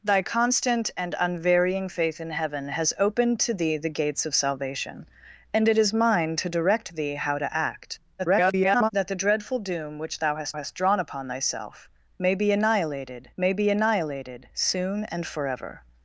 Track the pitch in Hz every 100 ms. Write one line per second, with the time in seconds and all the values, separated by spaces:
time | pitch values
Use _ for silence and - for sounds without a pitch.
0 | 208 196 185 233 240 247 247 233 220 -
1 | 180 - 175 175 170 175 180 190 190 -
2 | 165 156 165 156 156 143 139 151 160 -
3 | 202 214 240 233 - 196 160 156 160 151
4 | 147 143 156 - 139 139 135 135 - -
5 | 151 - - - _ 220 220 220 214 220
6 | 226 196 160 160 180 165 165 220 - 160
7 | 147 143 147 143 143 160 139 113 - -
8 | _ - 180 190 185 190 190 202 220 196
9 | 185 185 196 214 208 254 196 175 151 151
10 | 160 - 156 151 147 151 139 - 185 202
11 | 165 139 131 127 - 117 104 - - _
12 | _ _ 185 190 208 202 214 220 160 139
13 | 131 123 - - 185 190 208 208 220 214
14 | 156 139 127 123 - - - 185 185 202
15 | 208 175 165 156 139 127 87 - - _